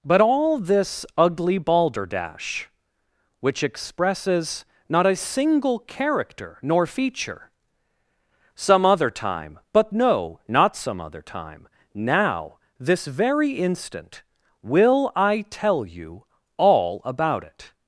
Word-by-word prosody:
But 185 +4 +5
all 290 +8 +4
this 200 -3 0
ugly 175 +2 +2
balderdash, 165 - -2 0.7
which 135 +3 -2
expresses 180 +2 -2 0.2
not 170 +4 +3
a 195 0 +4
single 275 +1 0
character 275 +5 -5
nor 165 +6 +2
feature. 265 - -6 1.0
Some 190 -2 +4
other 195 +1 +4
time 80 -7 -8
but 215 -1 +4
no, 210 - 0
not - - +4
some - - -7
other - - -13
time, 80 -3 -14 0.3
now, - - -1 0.2
this 170 +5 0
very 275 - 0
instant, 180 -7 -6 0.4
will 235 - +4
I 205 +2 +2
tell 205 - -1
you 85 -2 -17 0.3
all 85 0 +4
about 150 +5 -2
it. - - -22
185 Hz, 110 wpm, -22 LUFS, 150-225 Hz, 1.0 s, But